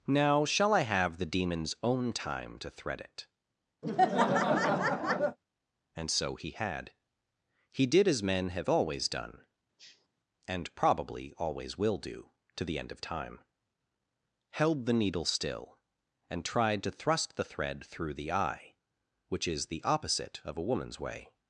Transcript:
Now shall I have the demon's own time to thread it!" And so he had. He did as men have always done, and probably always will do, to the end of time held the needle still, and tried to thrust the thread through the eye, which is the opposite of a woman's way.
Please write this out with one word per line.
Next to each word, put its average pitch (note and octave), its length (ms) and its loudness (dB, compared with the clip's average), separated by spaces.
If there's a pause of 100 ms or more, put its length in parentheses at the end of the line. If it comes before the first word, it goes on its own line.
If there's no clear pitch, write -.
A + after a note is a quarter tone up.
Now C#3+ 380 6
shall G#3 280 4
I F#3+ 80 6
have F#2 360 2
the F#2 80 0
demon's E2+ 580 0
own B2 280 2
time B1+ 480 -6
to - 120 -10
thread - 300 -6
it!" - 260 -16 (2750)
And E2 140 -4
so C#2 260 0
he D#2 160 -8
had. D#2+ 400 -4 (800)
He C3+ 140 2
did E3+ 200 6
as C#3 160 2
men F#2 280 2
have F2 180 -4
always E2+ 400 0
done, A#1 360 -6 (1040)
and F2+ 260 -4
probably C2+ 640 0
always C2+ 380 -4
will G2+ 220 2
do, A1+ 320 -12 (260)
to F#2+ 80 -4
the D#2+ 140 -2
end B1+ 140 -8
of - 80 -14
time B1+ 400 -8 (1080)
held D3+ 360 0
the A#2+ 80 4
needle F#2 320 2
still, - 520 -4 (520)
and F2 120 -4
tried G#2+ 400 0
to G2+ 80 -2
thrust - 460 -2
the - 80 -2
thread C#2+ 400 -4
through D2+ 300 -6
the D2 180 -6
eye, F2+ 420 -2 (540)
which - 180 -2
is D2+ 200 -2
the D#2+ 180 -8
opposite - 640 -2
of D#2 100 -8
a E2 60 -4
woman's E2 360 -2
way. B1+ 320 -8 (200)